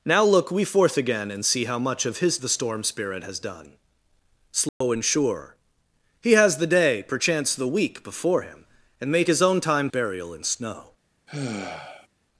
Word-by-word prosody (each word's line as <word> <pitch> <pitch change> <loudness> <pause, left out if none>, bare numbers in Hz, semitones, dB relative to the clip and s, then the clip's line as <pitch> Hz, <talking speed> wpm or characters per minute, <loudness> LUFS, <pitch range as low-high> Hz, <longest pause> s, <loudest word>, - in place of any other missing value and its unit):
Now 210 - +4
look 195 -5 +4
we 195 +3 0
forth 190 -4 +3
again 120 -7 -1
and 100 +1 -6
see 120 0 +3
how 120 +1 -4
much 130 +1 -2
of 120 - -4
his 175 -1 +1
the 130 - -8
storm 110 -1 -1
spirit 95 -4 -4
has 95 0 -8
done. 80 -6 -13 0.8
Slow 125 -2 -1
and 115 0 -4
sure! 145 +3 0 0.7
He 235 -1 +2
has 210 -7 +7
the 170 - 0
day, 175 -1 +3
perchance 145 +1 +1
the 130 -1 -4
week, - - -2
before - - -2
him, - - -18 0.4
and 130 +4 -4
may 170 +2 +4
his 170 0 +3
own 185 0 +4
time 145 -3 0
burial 95 -9 -5
in 80 -2 -17
snow. - - -5
130 Hz, 175 wpm, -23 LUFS, 110-175 Hz, 0.8 s, has